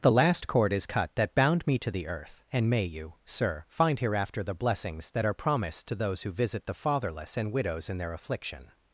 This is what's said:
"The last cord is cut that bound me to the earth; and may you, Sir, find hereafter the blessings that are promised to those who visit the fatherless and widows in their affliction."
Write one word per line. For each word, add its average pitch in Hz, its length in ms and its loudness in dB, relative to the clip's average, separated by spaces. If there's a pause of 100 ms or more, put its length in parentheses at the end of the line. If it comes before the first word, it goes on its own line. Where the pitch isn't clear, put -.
"The 135 100 6
last 147 360 4
cord 107 260 4
is 98 140 0
cut - 300 -2
that 107 200 0
bound 156 320 4
me 135 120 4
to 107 120 -2
the 87 160 -4
earth; 78 340 -8 (120)
and 117 160 2
may 113 160 2
you, 78 300 -8 (100)
Sir, 82 420 -2
find 156 320 0
hereafter 104 420 -2
the 95 120 -4
blessings 95 560 -2
that 110 160 -2
are 104 80 2
promised 120 540 -2
to 117 80 -4
those 98 260 -2
who 101 100 -4
visit 110 360 -2
the 92 60 -6
fatherless 98 640 -2
and 107 160 -2
widows 92 380 -2
in 92 80 -4
their 85 160 -4
affliction." - 580 -8 (220)